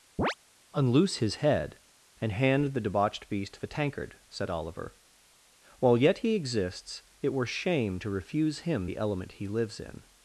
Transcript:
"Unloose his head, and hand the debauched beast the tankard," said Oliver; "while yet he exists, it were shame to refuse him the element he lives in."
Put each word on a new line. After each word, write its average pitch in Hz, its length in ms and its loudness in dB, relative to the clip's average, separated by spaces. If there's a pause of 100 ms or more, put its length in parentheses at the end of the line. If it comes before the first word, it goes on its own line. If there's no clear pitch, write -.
(760)
"Unloose 143 420 4
his 107 180 0
head, 95 440 0 (400)
and 113 120 -2
hand 135 420 2
the 127 80 -2
debauched 104 480 0
beast 98 320 -6
the 104 60 -8
tankard," - 500 -6 (100)
said 98 220 -6
Oliver; 82 460 -6 (840)
"while 120 200 6
yet 156 200 6
he 226 140 0
exists, 120 720 -4 (180)
it 139 120 0
were 127 140 0
shame 117 520 0
to 107 100 -6
refuse 147 520 -2
him 110 280 -2
the 90 160 -6
element 95 360 -4
he 101 140 -8
lives 107 320 -4
in." - 260 -14 (180)